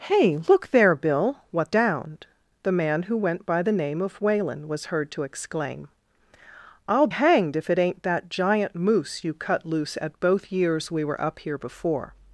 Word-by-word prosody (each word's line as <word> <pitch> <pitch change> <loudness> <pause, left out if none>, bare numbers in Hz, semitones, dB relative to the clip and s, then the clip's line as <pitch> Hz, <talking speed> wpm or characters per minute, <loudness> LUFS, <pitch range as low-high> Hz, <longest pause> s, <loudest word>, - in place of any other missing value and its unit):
"Hey, 370 - +4
look 370 - +4
there, 210 - +7
Bill, 160 - 0
what 165 -2 -2
downed!" 210 -8 0 0.4
the 190 - 0
man 155 -3 +1
who 230 +6 -3
went 190 -3 -2
by 170 -2 0
the 215 +3 +1
name 155 -3 -2
of 195 +1 -5
Whalen 205 -8 -1
was 150 0 -6
heard 155 -4 -3
to 155 - -5
exclaim. 75 - -7 1.0
"I'll 295 +4 +5
hanged 220 - +3
if 160 - -5
it 175 - +2
ain't 180 0 0
that 175 -1 -2
giant 195 +2 +1
moose 180 -2 0
you 160 - -3
cut 160 - -3
loose 155 -2 -3
at 155 0 -8
both 190 +3 +2
years 170 -3 -1
we 155 -2 -2
were 150 -1 -4
up 155 +1 -4
here 145 -2 -6
before!" 135 +4 -5
175 Hz, 185 wpm, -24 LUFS, 155-200 Hz, 1.0 s, there